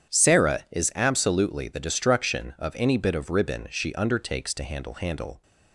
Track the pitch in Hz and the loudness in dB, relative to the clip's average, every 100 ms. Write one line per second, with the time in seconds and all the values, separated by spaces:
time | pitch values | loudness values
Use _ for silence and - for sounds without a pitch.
0 | _ - - 165 80 67 - - 82 85 | _ 2 6 6 4 0 -4 -4 -2 0
1 | 127 131 104 90 101 71 60 71 71 - | 0 2 2 2 2 0 -6 -6 -4 0
2 | - - - - 60 - 78 - 127 123 | 2 2 2 -4 -6 -8 -8 0 0 2
3 | 98 80 69 90 101 57 55 - - - | 0 -2 0 0 0 -4 -8 -6 -6 -2
4 | 110 120 - 65 - - 65 71 65 - | 0 -2 -2 -6 -4 -8 -6 -8 -8 -6
5 | 87 73 62 - _ _ _ | -6 -4 -8 -10 _ _ _